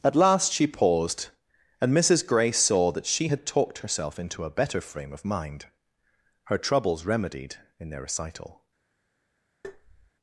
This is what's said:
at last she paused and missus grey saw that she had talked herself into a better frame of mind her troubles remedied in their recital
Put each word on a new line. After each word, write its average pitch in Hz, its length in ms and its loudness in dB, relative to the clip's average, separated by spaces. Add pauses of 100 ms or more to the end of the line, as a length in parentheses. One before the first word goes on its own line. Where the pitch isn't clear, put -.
at - 120 2
last 190 360 6
she - 140 2
paused 85 640 0 (500)
and 127 140 2
missus 170 300 4
grey 117 280 2
saw 90 400 2
that - 140 -8
she - 220 -2
had 143 200 -2
talked - 340 -2
herself - 380 -6
into 87 280 -8
a 78 40 -6
better 110 300 -2
frame 71 320 -12
of 71 140 -14
mind 78 400 -6 (800)
her 101 140 0
troubles 90 480 0
remedied 85 520 -4 (220)
in 82 100 -12
their 69 120 -10
recital - 640 -10 (1600)